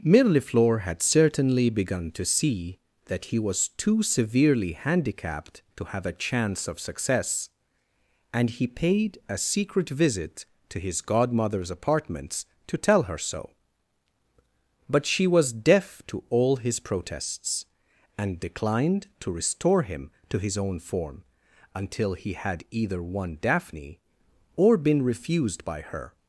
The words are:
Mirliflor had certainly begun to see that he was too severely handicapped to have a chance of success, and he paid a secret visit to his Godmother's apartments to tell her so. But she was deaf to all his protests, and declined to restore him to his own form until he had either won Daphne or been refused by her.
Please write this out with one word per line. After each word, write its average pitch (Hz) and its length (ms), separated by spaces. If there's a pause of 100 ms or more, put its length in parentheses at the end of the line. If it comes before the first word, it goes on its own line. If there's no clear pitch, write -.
Mirliflor 143 760
had 92 240
certainly 135 680
begun 92 420
to 92 120
see 90 540 (280)
that 92 200
he 113 140
was 101 280
too 220 340
severely 120 720
handicapped 113 880 (140)
to 98 100
have 92 200
a 87 80
chance 107 560
of 82 100
success, - 680 (840)
and 120 160
he 120 180
paid 202 500 (100)
a - 100
secret - 520
visit 127 560 (240)
to 95 100
his 87 220
Godmother's 110 680
apartments 87 760 (220)
to 175 100
tell 202 260
her 87 140
so. - 320 (1400)
But 143 160
she 185 220
was 165 240
deaf 160 560
to - 220
all 127 260
his 117 240
protests, - 840 (520)
and 98 220
declined 120 680 (120)
to 98 120
restore 170 500
him 78 300 (180)
to - 80
his 98 200
own 98 220
form 78 440 (520)
until 98 380
he 95 200
had 90 380
either 98 320
won 90 380
Daphne 82 580 (560)
or 208 220
been 147 240
refused 123 640
by 78 160
her. 64 320 (140)